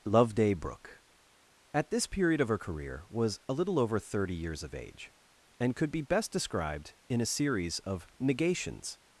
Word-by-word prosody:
Loveday 110 -1 +6
Brooke, 85 - -11 0.7
at 150 - +1
this 230 +2 +2
period 165 -5 +3
of 140 - +4
her 110 -1 +2
career, 75 -5 -8
was 110 -2 0
a 130 - 0
little 180 +4 +1
over 115 -4 +3
thirty 95 -2 -2
years 80 -3 -6
of - - -12
age, - - -12 0.5
and 125 0 +2
could 160 -2 0
be 160 - -1
best 180 +10 +1
described 75 - -2
in 120 -3 +1
a - - +1
series 95 - +1
of 95 -2 -6
negations. 160 +7 0
115 Hz, 170 wpm, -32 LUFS, 90-150 Hz, 0.7 s, Loveday